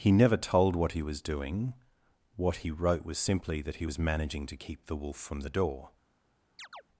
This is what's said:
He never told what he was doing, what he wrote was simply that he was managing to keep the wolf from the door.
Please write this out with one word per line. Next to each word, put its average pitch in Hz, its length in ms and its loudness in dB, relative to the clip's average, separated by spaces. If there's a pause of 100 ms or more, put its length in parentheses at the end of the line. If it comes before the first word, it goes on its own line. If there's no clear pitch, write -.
He 104 100 6
never 110 240 8
told 92 400 4
what 85 180 0
he 80 100 -4
was 73 180 -6
doing, 80 540 -4 (600)
what 90 300 -2
he 85 60 -2
wrote 85 340 0
was 80 140 -8
simply 87 420 0
that 76 140 -6
he 82 100 -6
was 73 160 -4
managing 78 480 -2
to - 100 -12
keep - 300 -12
the 82 80 -6
wolf 73 220 -8
from - 240 -10
the 71 100 -8
door. 71 400 -2 (1080)